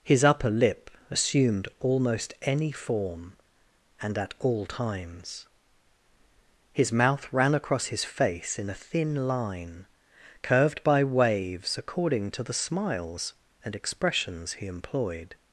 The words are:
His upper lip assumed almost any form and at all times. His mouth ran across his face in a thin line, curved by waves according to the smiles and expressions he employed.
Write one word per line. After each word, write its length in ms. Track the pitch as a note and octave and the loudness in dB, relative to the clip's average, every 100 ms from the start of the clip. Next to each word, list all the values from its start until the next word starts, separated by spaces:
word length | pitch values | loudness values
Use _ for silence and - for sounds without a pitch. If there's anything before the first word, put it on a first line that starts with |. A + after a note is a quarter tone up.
His 200 | - C3+ | 4 6
upper 260 | C#3+ D3 A#2+ | 6 6 2
lip 400 | A2 A#2 - - - _ | 4 4 2 -14 -20 _
assumed 580 | - - C#3+ B2+ G2+ F#2+ _ | -4 2 4 4 2 -4 _
almost 540 | B2+ C3 B2 A2+ - - | 0 2 2 0 -4 -6
any 300 | - C#3 D#3 | -2 0 -2
form 680 | C3+ - A2 G2 E2 F2 - _ _ _ _ _ _ | -6 -4 -2 -2 -6 -14 -18 _ _ _ _ _ _
and 160 | G#2 G#2 | -4 -4
at 160 | G2 - | -6 -2
all 260 | C3 A2+ | 0 0
times. 840 | F#2+ - A#2 F#2+ F2 F2 - - - _ _ _ _ _ _ _ _ _ _ _ _ | -4 -4 -4 -4 -8 -14 -14 -16 -18 _ _ _ _ _ _ _ _ _ _ _ _
His 220 | - B2 | 0 2
mouth 380 | A#2 B2+ C#3 - | 4 4 2 -2
ran 200 | C3 C3+ | 2 4
across 340 | D3 - C3+ - | 4 0 -2 -2
his 180 | A2+ | -6
face 520 | - - B2 F2 - - | -8 0 0 0 -8 -6
in 120 | G2+ | -6
a 120 | F#2 | -8
thin 460 | - E3 D#3 C#3+ C3 | -4 -2 0 -2 -2
line, 600 | B2+ A2 F2+ E2+ E2+ F#2 _ _ _ - - | -2 -4 -6 -10 -14 -20 _ _ _ -20 -14
curved 420 | - B2+ D3+ - | 2 4 4 2
by 180 | D#3 C#3+ | 4 4
waves 760 | C#3 B2+ A#2+ G2+ F#2 F2+ - - | 4 4 4 4 -2 -6 -6 -6
according 540 | - - E3+ B2 G2+ | -6 -2 0 0 -2
to 120 | - | -6
the 100 | A#2+ | -6
smiles 800 | - - F3 G3+ G2+ E2 E2+ - _ _ _ | -4 -4 -2 -2 -4 -6 -8 -10 _ _ _
and 100 | A2+ | -10
expressions 760 | G#2 - - F3+ - - E2+ E2 | -8 -8 -2 0 0 -4 -8 -10
he 140 | - G2 | -8 -8
employed. 680 | F2+ - C#3 G#2 E2 E2+ - _ | -8 -6 -4 -2 -4 -12 -20 _